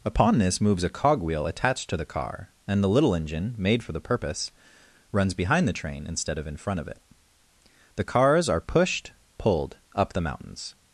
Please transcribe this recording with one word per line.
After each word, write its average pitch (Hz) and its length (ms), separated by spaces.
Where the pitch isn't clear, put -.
Upon 170 360
this 92 200
moves 104 240
a 85 60
cogwheel 82 580
attached - 440
to 92 80
the 80 100
car, - 440
and 101 160
the 98 60
little 117 260
engine, 80 420
made 107 260
for 87 100
the 78 80
purpose, - 500
runs 98 220
behind 139 340
the 90 60
train 73 320
instead 80 320
of 78 100
in 73 100
front 98 220
of 71 80
it. - 140
The - 80
cars 143 460
are 85 100
pushed, - 540
pulled, 78 400
up 98 180
the 95 80
mountains. - 540